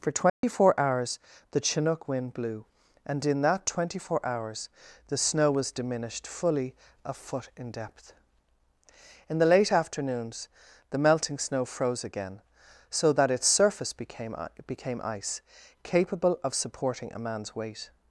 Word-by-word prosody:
For 155 - -1
twenty 180 - +3
four 195 -5 +6
hours 130 -4 +1 0.3
the - - +1
Chinook 160 +1 +1
wind 125 -2 -3
blew, 115 -3 -6 0.4
and 140 -1 -4
in 145 -1 +2
that 180 +6 +2
twenty 175 +2 -1
four 170 -3 -2
hours 110 -3 -5 0.4
the 140 - -2
snow 150 +2 +4
was 135 -1 0
diminished 120 -3 -6
fully 145 -7 -1 0.3
a - - -5
foot - - -9
in 125 -2 -11
depth. 110 -2 -13 1.2
In 155 - -2
the 165 - +6
late 190 +6 +7
afternoons 135 -9 -1 0.4
the - - -4
melting 155 0 +4
snow 135 -2 -1
froze 125 0 -2
again, 100 0 -8 0.5
so 155 -3 +4
that 140 -1 +5
its 125 -1 0
surface 205 +1 +6
became - - -10 0.3
became - - -7
ice - - -5 0.4
capable 180 -1 +2
of 135 -1 -2
supporting 130 -3 -3
a - - -10
man's 110 -2 -7
weight. 110 -1 -8
140 Hz, 150 wpm, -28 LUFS, 120-165 Hz, 1.2 s, late